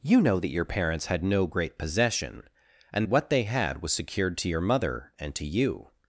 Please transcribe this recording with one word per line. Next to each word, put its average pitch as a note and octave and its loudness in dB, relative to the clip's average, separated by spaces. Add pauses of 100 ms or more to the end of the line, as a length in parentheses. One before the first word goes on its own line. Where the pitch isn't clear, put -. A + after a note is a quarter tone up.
"You G3+ 6
know A2 6
that E2+ -2
your E2 0
parents E2 -2
had E2+ 0
no G2 2
great E2 -2
possession, E2 -2 (480)
and G#2+ 0
what A#2 0
they C3 2
had G2 -2
was E2 -2
secured F2+ -2
to F#2 -2
your E2 0
mother E2+ -2
and D2+ -8
to D2+ -6
you. F2 -2 (180)